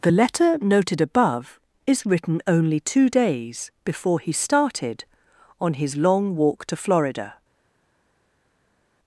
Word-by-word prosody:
The 170 - +4
letter 255 - +4
noted 200 - +1
above 160 - 0 0.3
is 270 -2 +1
written 170 -4 -1
only 165 -4 +2
two 265 - +3
days 135 - -1
before 175 -2 -2
he 165 - -5
started 160 - -1 0.6
on 175 -2 -1
his 145 -1 -5
long 185 +3 +1
walk 150 -1 0
to 170 - -5
Florida. 160 - -2
175 Hz, 120 wpm, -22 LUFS, 150-220 Hz, 0.6 s, The